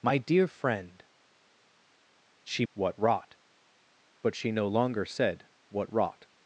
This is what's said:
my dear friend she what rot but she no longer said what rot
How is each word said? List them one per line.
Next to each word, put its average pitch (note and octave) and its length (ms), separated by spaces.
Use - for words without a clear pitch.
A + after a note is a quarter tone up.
my C3 140
dear F3 300
friend F#2+ 580
she - 300
what F#2+ 260
rot G#2+ 380
but A2+ 120
she - 160
no G#2+ 160
longer A2 380
said G2 420
what G2+ 240
rot G#2+ 340